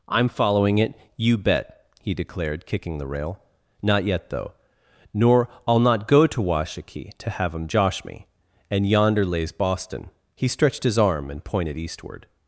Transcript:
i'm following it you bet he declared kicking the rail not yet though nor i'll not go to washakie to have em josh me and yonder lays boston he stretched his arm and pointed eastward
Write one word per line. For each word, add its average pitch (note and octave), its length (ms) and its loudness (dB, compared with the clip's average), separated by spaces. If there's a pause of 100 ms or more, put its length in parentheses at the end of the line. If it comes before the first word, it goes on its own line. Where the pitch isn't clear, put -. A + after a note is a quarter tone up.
i'm A#2+ 220 0
following G#2 480 2
it A2 180 0 (200)
you A#2 220 2
bet F#2 480 -2 (160)
he G2 120 -4
declared D#2+ 520 -6
kicking - 320 -6
the C#2 100 -6
rail D2 320 -6 (440)
not G2+ 220 0
yet F#2 240 -4
though A1 240 -8 (600)
nor A#2+ 360 4 (180)
i'll A#2 120 4
not A#2 280 2
go D3 200 6
to C3 140 -4
washakie D#2+ 800 -6
to - 120 -6
have E2+ 240 -4
em D#2+ 120 -6
josh G2 380 0
me G1+ 220 -16 (440)
and G2+ 160 0
yonder G#2 380 4
lays E2+ 260 -2
boston - 600 -4 (240)
he C3 120 -4
stretched - 380 0
his A2 120 2
arm E2 320 2
and D2 140 -10
pointed E2 340 -4
eastward - 500 -10 (200)